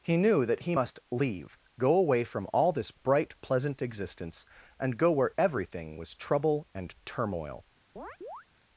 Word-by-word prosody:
He 170 -2 +2
knew 195 - +5
that - - 0
he 175 0 -2
must 130 -8 0
leave, 125 -6 -3 0.2
go 130 +5 +5
away 180 -10 +4
from 105 -5 -7
all 175 - +5
this 180 - -3
bright, 140 +4 +1
pleasant 135 +1 -1
existence, 100 -8 -7 0.3
and 130 -3 -2
go 170 +1 +5
where 140 -6 +2
everything 80 -3 -1
was 80 - -10
trouble 150 +1 +1
and 90 -4 -9
turmoil. - - -5
130 Hz, 150 wpm, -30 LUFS, 110-155 Hz, 0.3 s, knew